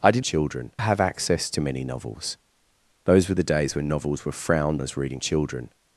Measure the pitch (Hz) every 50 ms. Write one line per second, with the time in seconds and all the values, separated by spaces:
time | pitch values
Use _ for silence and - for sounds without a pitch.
0 | - 101 110 123 127 - - 80 76 71 - 65 60 58 _ - 107 110 104 98
1 | 95 90 - - - - 87 78 - - - - 76 69 67 65 65 65 64 62
2 | - 58 52 - - - - _ _ _ _ _ _ _ _ _ _ _ _ _
3 | _ - 92 95 90 95 95 90 82 73 76 76 73 69 - 73 73 73 76 73
4 | 71 73 71 69 - 73 69 - - - 85 78 76 76 76 71 67 67 - 69
5 | 69 65 67 65 - - 80 78 73 65 - 62 60 - _ _ _ _ _